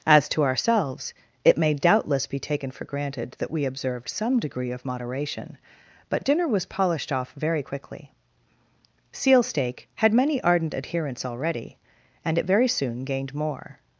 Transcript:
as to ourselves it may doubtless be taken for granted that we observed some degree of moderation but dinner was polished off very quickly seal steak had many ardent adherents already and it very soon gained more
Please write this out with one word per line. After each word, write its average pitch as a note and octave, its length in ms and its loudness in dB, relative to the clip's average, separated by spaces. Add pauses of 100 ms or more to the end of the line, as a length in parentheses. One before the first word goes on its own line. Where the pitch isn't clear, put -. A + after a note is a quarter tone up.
as D3+ 240 6
to D#3 140 0
ourselves C#3 680 -2 (300)
it E3 140 8
may D#3 160 2
doubtless D3 540 2
be C#3 120 -4
taken C#3+ 320 -4
for - 140 -8
granted C3+ 540 -6
that - 120 -4
we D3 140 0
observed C3 440 -4
some A#3+ 300 0
degree B2+ 320 -2
of B2 160 -8
moderation B2+ 720 -6 (520)
but - 140 -2
dinner D#4+ 240 2
was G#3 180 0
polished F3 460 -2
off B2+ 240 -4
very D#3 260 -2
quickly - 500 -10 (1000)
seal C4 320 4
steak B2+ 520 -4
had G#3+ 180 2
many C4+ 280 2
ardent E3 320 2
adherents C#3+ 500 -4
already B2+ 540 -6 (460)
and D#3+ 140 0
it - 80 0
very G#3+ 220 4
soon B2 360 -2
gained C3+ 300 -4
more D3 440 -6 (220)